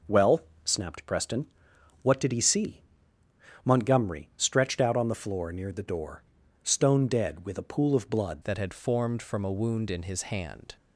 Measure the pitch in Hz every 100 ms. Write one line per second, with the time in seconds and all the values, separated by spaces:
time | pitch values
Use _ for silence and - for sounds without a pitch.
0 | - 101 101 165 - _ - - 87 -
1 | - 87 - 117 151 _ _ _ _ _
2 | 127 135 135 120 - 202 214 - _ _
3 | _ _ _ _ - - - 127 113 131
4 | 104 76 - - - 135 127 - 123 120
5 | 117 107 107 95 82 90 95 95 98 87
6 | 76 - _ _ _ _ - - 143 139
7 | 131 120 92 78 95 95 - - 147 139
8 | - 110 95 76 - 101 98 - - 120
9 | 117 117 - 107 98 98 117 113 107 90
10 | 87 92 - 101 82 50 - - _